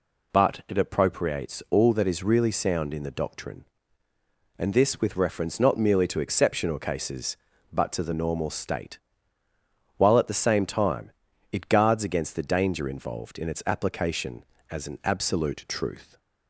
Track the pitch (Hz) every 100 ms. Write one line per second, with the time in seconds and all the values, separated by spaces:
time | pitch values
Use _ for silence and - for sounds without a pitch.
0 | _ _ _ 98 98 - - 101 92 -
1 | 95 - 85 73 62 - - 95 120 107
2 | 92 82 92 117 117 - 98 85 76 76
3 | 71 71 69 - - 50 - _ _ _
4 | _ _ _ _ _ - 92 107 135 -
5 | 104 92 87 - 82 - 127 104 107 98
6 | 90 80 71 - 143 - 87 73 - 69
7 | - 65 - - _ _ _ - - -
8 | 80 82 82 82 78 - - 69 - -
9 | _ _ _ _ _ _ _ _ _ _
10 | 98 120 117 104 120 104 95 - 101 62
11 | 52 _ _ _ _ 101 - 104 110 110
12 | 101 85 78 - 73 90 95 80 69 67
13 | - 57 57 - 82 76 - 104 98 -
14 | 85 82 76 58 _ _ _ 80 73 71
15 | - 98 - 92 76 - - - 62 -
16 | - _ _ _